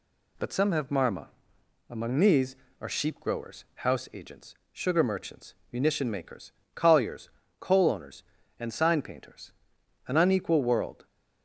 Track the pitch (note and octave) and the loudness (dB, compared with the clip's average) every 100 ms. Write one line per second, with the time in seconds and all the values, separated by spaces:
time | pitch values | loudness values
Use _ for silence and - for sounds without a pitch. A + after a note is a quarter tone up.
0 | _ _ _ _ G#2 - G3+ E3 C3 C#3 | _ _ _ _ -6 0 0 0 0 0
1 | B2+ F#2 - _ _ _ _ _ _ A2+ | 0 0 -10 _ _ _ _ _ _ -6
2 | A#2 C3+ G3+ D3 C3 - _ _ A2 - | -2 4 4 4 2 -8 _ _ -8 -4
3 | D3+ - - F2+ - - - - B2 C3 | -6 -4 -4 -4 -6 -18 -20 -4 -2 -2
4 | - G2+ - C#2 - - _ - F3+ E3+ | -4 -14 -14 -18 -20 -20 _ -6 -2 0
5 | B2+ G2+ - - - _ _ A#2+ D3 - | 0 -2 -8 -16 -20 _ _ -2 0 0
6 | B2+ G2+ - - - _ _ - E3+ D#3 | -4 -4 -8 -18 -18 _ _ 0 6 6
7 | G#2 D2 - _ _ _ - F#3+ E3+ G2+ | 4 -8 -18 _ _ _ 0 4 4 0
8 | C#2+ - _ _ _ _ A#2 - E3 E3 | -8 -20 _ _ _ _ -8 -2 0 0
9 | A#2+ D2 - - - _ _ _ _ _ | -2 -14 -18 -20 -20 _ _ _ _ _
10 | - C#3+ F#3 F#3+ F#3 D#3+ B2 A#2+ F2 - | -2 2 4 2 2 0 2 0 -2 -10
11 | - _ _ _ | -20 _ _ _